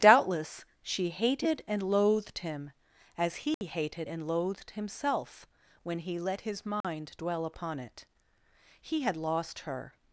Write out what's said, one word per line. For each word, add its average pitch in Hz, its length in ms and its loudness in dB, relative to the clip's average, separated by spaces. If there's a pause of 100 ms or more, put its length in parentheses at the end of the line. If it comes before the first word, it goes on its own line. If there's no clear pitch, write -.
Doubtless 208 640 6 (160)
she 175 300 -2
hated 262 560 0
and 208 160 -2
loathed 208 560 2
him 147 320 -6 (480)
as 170 260 -2
he 294 220 -2
hated 156 420 -4
and 160 220 -6
loathed 175 420 -2
himself 208 760 -4 (380)
when 170 160 -4
he 170 220 -4
let 190 220 -4
his 208 220 -8
mind 180 520 -4
dwell 165 280 -2
upon 160 360 -6
it. - 260 -14 (760)
He 311 220 -2
had 190 140 0
lost 160 440 -2
her. 131 340 -8 (180)